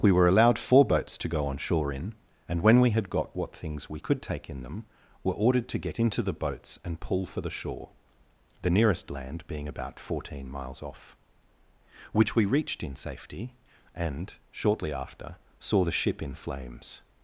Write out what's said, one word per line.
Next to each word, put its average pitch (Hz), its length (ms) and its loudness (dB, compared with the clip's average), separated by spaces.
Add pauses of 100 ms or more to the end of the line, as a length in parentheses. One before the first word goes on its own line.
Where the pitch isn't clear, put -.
We 101 100 6
were 90 160 6
allowed 113 300 6
four 135 260 6
boats 90 360 2
to - 80 -4
go 78 180 0
on 69 120 -2
shore 76 360 0
in, 78 220 -6 (320)
and 85 160 0
when 117 180 8
we 123 80 4
had 104 180 0
got - 280 -2
what 87 200 -4
things 76 320 -8
we 78 120 -6
could 139 240 -2
take - 280 -6
in 69 120 -8
them, 82 240 -10 (380)
were 92 100 2
ordered 120 360 2
to 107 80 -2
get 85 220 -4
into 117 220 2
the 95 120 -2
boats - 520 -6
and 85 160 -4
pull 95 240 0
for - 160 -6
the 82 80 -4
shore, - 420 -8 (720)
the 90 80 0
nearest 101 400 4
land 69 360 -8
being 73 220 -6
about 65 320 -8
fourteen 71 480 -8
miles 65 340 -10
off, - 360 -14 (960)
which 110 200 4
we 110 120 4
reached 135 360 -2
in 69 140 -6
safety, 80 600 -10 (380)
and, 82 420 -4 (140)
shortly 90 440 0
after, 67 420 -8 (240)
saw 95 240 2
the 82 160 0
ship 98 220 -2
in 69 120 -6
flames. 65 680 -10 (220)